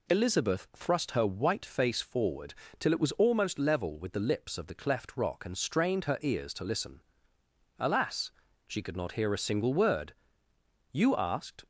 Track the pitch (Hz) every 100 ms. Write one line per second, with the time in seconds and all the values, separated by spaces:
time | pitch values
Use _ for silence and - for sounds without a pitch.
0 | _ 185 240 185 107 92 - - - 175
1 | - 123 107 95 147 202 - - 127 -
2 | - 127 101 69 73 - - - 156 165
3 | 143 - 226 226 185 - 143 151 87 76
4 | 87 101 110 - - - 78 - 139 127
5 | - - 98 - 87 90 - 156 175 190
6 | 160 - 147 92 71 - 92 117 - 67
7 | _ _ _ _ _ _ _ - 127 233
8 | 202 - - _ _ _ _ - - 87
9 | 87 - 107 101 - 104 117 147 214 92
10 | 73 - _ _ _ _ _ _ _ 135
11 | 247 - 87 107 - -